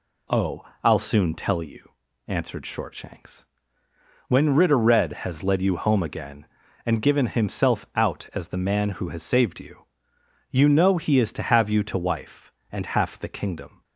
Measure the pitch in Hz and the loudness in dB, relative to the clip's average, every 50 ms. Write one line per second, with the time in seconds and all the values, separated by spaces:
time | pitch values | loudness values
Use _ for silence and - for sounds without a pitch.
0 | _ _ _ _ _ _ 123 117 92 80 71 76 - - _ _ - 117 113 101 | _ _ _ _ _ _ 0 0 0 -2 -4 -8 -14 -20 _ _ 2 2 2 2
1 | - - - 107 92 82 80 - - - 95 85 82 73 67 - _ - _ _ | 2 2 2 2 2 2 -2 -2 -2 -2 -2 -2 -2 -8 -12 -20 _ -20 _ _
2 | _ _ _ _ _ - 95 87 82 - - 80 71 - - - 69 - - - | _ _ _ _ _ -6 -6 -6 -6 -6 -10 -10 -10 -10 -10 -10 -10 -10 -12 -16
3 | - - - - _ - - - _ _ _ _ _ _ _ _ _ _ _ _ | -16 -16 -18 -20 _ -20 -20 -20 _ _ _ _ _ _ _ _ _ _ _ _
4 | _ _ _ _ _ _ 123 135 151 156 135 143 185 165 147 123 110 117 120 110 | _ _ _ _ _ _ 2 4 4 4 4 4 4 4 4 4 6 4 4 4
5 | 92 76 73 - - 92 85 - - 95 98 92 95 98 90 - - 107 110 101 | 2 0 -4 -8 -6 -8 -6 -2 0 0 0 2 2 0 0 0 2 2 2 2
6 | 87 76 - - 69 71 71 73 - _ _ _ _ _ _ _ _ 120 113 110 | 0 -2 -6 -8 -10 -10 -14 -16 -20 _ _ _ _ _ _ _ _ -2 -2 2
7 | 107 139 143 143 131 110 - 120 107 98 - - 139 131 117 - - _ _ 117 | 2 2 2 2 0 0 0 0 0 0 0 0 2 2 2 0 -4 _ _ 0
8 | 113 98 78 - - - - 101 85 - - 92 92 98 101 107 104 104 98 - | 0 0 -2 -6 -14 -10 -8 -8 -8 -6 -4 -4 -2 0 0 0 0 -2 -4 -4
9 | 95 76 73 - - - - 127 123 98 - - - 76 - - _ _ _ _ | -6 -6 -6 -8 -4 0 0 0 0 0 -4 -12 -16 -16 -20 -20 _ _ _ _
10 | _ _ _ _ _ _ _ _ _ _ - 127 143 147 143 151 175 196 190 165 | _ _ _ _ _ _ _ _ _ _ 2 4 4 6 6 4 4 4 2 0
11 | - - 139 131 117 107 - - 101 - 131 117 110 104 107 107 101 - - 95 | 0 2 2 2 2 0 -2 -8 0 2 2 2 2 2 0 0 0 0 -4 -2
12 | 87 90 82 71 67 - - - - - _ _ _ _ - 101 - - - 113 | -2 -2 -2 -4 -6 -16 -20 -20 -20 -20 _ _ _ _ -8 -8 -8 -2 0 -2
13 | 92 - - - - - - - - 101 87 76 71 - _ _ _ _ _ | -2 -2 -4 -10 -10 -10 -6 -6 -6 -6 -6 -8 -10 -16 _ _ _ _ _